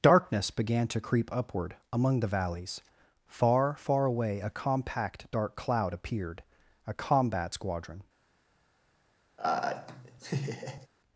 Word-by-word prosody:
Darkness 175 - +8
began 115 +1 +1
to 115 -1 -2
creep 115 0 +1
upward 100 -7 -3 0.2
among 125 +1 +4
the 115 - +2
valleys. 90 -2 -3 0.5
Far, 130 +4 +4
far 135 -2 +2
away 115 -5 +1
a 105 +1 -4
compact 130 +2 -2
dark - - -2
cloud 90 - 0
appeared, 90 -1 -6 0.5
a - - -4
combat 110 -11 +2
squadron. 85 -2 -6
115 Hz, 100 wpm, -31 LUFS, 95-125 Hz, 0.5 s, Darkness